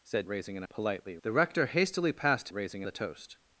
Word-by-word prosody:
said 100 - -2
raising 100 0 -6
an 95 - -7
politely. 95 -4 -4
The 110 - -1
rector 165 +5 +4
hastily 180 -2 +3
passed 145 -7 +2
raising 100 +1 -6
the 100 - -4
toast. - - -8
105 Hz, 185 wpm, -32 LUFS, 95-160 Hz, -, rector